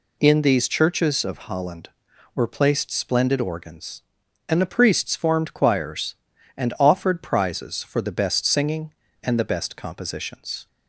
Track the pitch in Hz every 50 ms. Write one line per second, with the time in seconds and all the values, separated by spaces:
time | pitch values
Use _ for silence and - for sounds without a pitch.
0 | _ _ _ _ - 147 151 151 147 143 131 127 - - - - 160 170 - -
1 | 170 151 139 - - 95 87 - - - 101 92 90 90 87 85 85 - _ _
2 | _ _ _ _ _ _ _ - 120 - - - 147 143 147 - - - - -
3 | - _ 127 120 127 127 139 131 117 92 85 82 - 82 87 80 - - - -
4 | _ _ _ _ _ _ _ _ _ - 160 170 185 - - - 240 233 175 -
5 | - - - - - 160 160 160 160 - _ - 147 120 104 92 76 73 76 -
6 | - - - _ _ _ _ _ _ _ _ - 131 120 - - 143 143 147 -
7 | - 190 180 170 - - - 110 95 92 82 - - - - - - _ - 120
8 | 98 101 92 - 101 90 - - - - - 147 143 147 156 160 156 156 _ _
9 | _ _ _ _ - 127 120 113 110 - 92 85 - - - - - 85 85 -
10 | 92 - - 78 - - - _ _ - - - - _ _ _ _